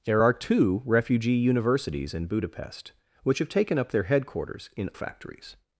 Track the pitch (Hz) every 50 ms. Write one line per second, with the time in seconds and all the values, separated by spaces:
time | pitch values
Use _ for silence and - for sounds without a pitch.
0 | _ 117 107 110 113 120 123 - - - 226 240 143 95 92 104 127 123 113 117
1 | 113 - 123 117 110 120 123 120 120 127 123 123 110 120 127 139 - - 73 69
2 | 67 73 - 82 85 85 104 110 95 - - - 67 62 - - - - _ _
3 | _ _ _ _ - 131 135 - 160 143 - 196 214 - 170 139 123 - - 107
4 | 98 92 139 139 135 - - 82 71 - - - - - _ - 98 87 - -
5 | - - - _ - - - - - - - _ _ _ _